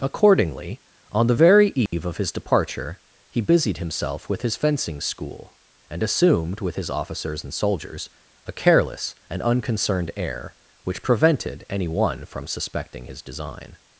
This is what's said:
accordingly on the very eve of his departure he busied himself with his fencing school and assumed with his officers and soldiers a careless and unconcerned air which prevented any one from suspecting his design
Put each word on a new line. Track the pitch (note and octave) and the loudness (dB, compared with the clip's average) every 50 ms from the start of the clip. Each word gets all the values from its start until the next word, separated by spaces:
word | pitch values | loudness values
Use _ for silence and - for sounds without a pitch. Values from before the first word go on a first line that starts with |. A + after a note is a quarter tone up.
| - | -4
accordingly | - - - - G#3 G3 D3 G2 D#2+ C2+ C2+ D2 E2+ A2 - _ _ _ _ _ _ | -4 0 4 6 6 8 6 4 0 -2 -6 -8 -8 -10 -10 _ _ _ _ _ _
on | - G#2+ A#2+ | 2 2 4
the | A#2 A#2+ | 4 6
very | A#2+ D#3+ E3+ G3 G#3 G#3 G3 - | 6 8 8 8 8 6 4 4
eve | C3+ A2+ - - E2 D#2 | 0 0 0 0 -2 -2
of | F2 F2 | -4 -2
his | - G2+ - | -2 -4 -2
departure | - - - - C3 G#2+ E2 - - - C2 D2 F#2 _ _ _ _ _ _ _ | -4 -6 -2 2 2 2 2 0 -6 -8 -8 -8 -10 _ _ _ _ _ _ _
he | _ B2 | _ -2
busied | G#2 G#2 E3+ E3+ - G#2+ F2 D#2 | 2 4 4 4 4 0 -2 -2
himself | F2 E2 - - - C#2 C#2+ D#2 - - | -4 -6 -4 -4 -4 -4 -4 -6 -4 -6
with | G2+ - | -4 -2
his | - A#2 - | -2 -4 -2
fencing | - - D3+ D3 C#3 - - D2+ C#2+ | 0 0 0 0 0 -4 -6 -6 -6
school | - - - - D#2 C#2+ - - - - _ _ _ _ _ _ _ _ | -6 -8 -6 -6 -8 -8 -8 -12 -16 -18 _ _ _ _ _ _ _ _
and | D#2 F2 | -4 -4
assumed | F2 - - - - F3+ B2+ F2 E2 E2 F#2 - | -2 -2 2 4 4 4 4 4 2 -4 -4 -4
with | G2+ F2+ - | -4 -4 -4
his | - F2 F#2 | -4 -6 -4
officers | C2+ D2 D2+ - E2+ - - E2 D#2 D2+ | -4 -6 -6 -6 -8 -8 -6 -6 -8 -6
and | - C#2+ | -8 -10
soldiers | - - - G#2 G2+ E2 - - - D#2+ - - _ _ _ _ _ _ _ | -4 -2 0 0 0 -2 -4 -10 -12 -12 -14 -14 _ _ _ _ _ _ _
a | - | -14
careless | - - - F3 E3+ B2+ E2+ C2+ A1+ - - - - _ _ _ | -12 2 4 6 6 6 4 2 -6 -10 -10 -12 -12 _ _ _
and | E2+ F#2 | -8 -2
unconcerned | - A#2 A#2+ B2+ A#2+ - A2+ G#2 - - G2 F#2 F2 E2 - | 0 2 0 2 0 -2 -2 -2 0 0 0 0 0 -2 -4
air | G2+ F#2 C#2+ B1 B1 C2+ - _ _ _ _ _ _ _ | -4 -4 -4 -4 -6 -10 -12 _ _ _ _ _ _ _
which | F2+ F2+ - | -4 -4 -4
prevented | - - B2 G#2+ D3 E3 D#3 - - - C2+ D2 - - | 0 0 2 4 4 4 2 2 -4 -8 -8 -10 -10 -6
any | - G2+ F#2 E2 | -4 -4 -2 -2
one | D#2+ F#2 A2 E2+ C#2 C2 C#2+ | 0 0 0 0 -2 -6 -10
from | - - D2 C#2+ | -10 -10 -10 -8
suspecting | - - - - - - - - - - B1 B1 | -8 -8 -8 -8 -6 -6 -8 -8 -8 -12 -14 -12
his | C2 C2+ - | -12 -14 -14
design | - - - D2 D#2 D2 C2+ - - - - _ _ _ _ | -14 -12 -10 -10 -10 -10 -10 -14 -16 -18 -20 _ _ _ _